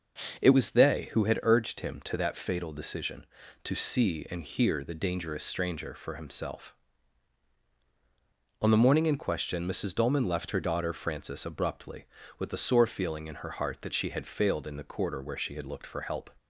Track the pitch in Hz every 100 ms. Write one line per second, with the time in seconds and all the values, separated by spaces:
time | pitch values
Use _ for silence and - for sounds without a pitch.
0 | _ - - - 127 135 - 120 139 80
1 | 82 110 104 - - 117 117 - 78 71
2 | - 85 85 - - 90 82 76 76 85
3 | 78 - - - - - - 98 - 127
4 | 107 80 - 87 78 - 117 76 73 82
5 | 92 90 82 76 - - 90 80 67 -
6 | - 76 76 - 73 - - _ _ _
7 | _ _ _ _ _ _ _ _ _ _
8 | _ _ _ _ _ _ 110 110 123 151
9 | 160 143 - 82 - 87 87 92 98 -
10 | 117 143 104 85 - 98 85 85 85 -
11 | - 76 - 69 90 78 87 - - -
12 | - - - - 95 95 - 123 113 -
13 | 90 78 78 78 82 - 73 - - -
14 | 87 78 - - 104 80 76 73 71 -
15 | 90 71 67 71 - 76 69 71 - -
16 | - 76 - _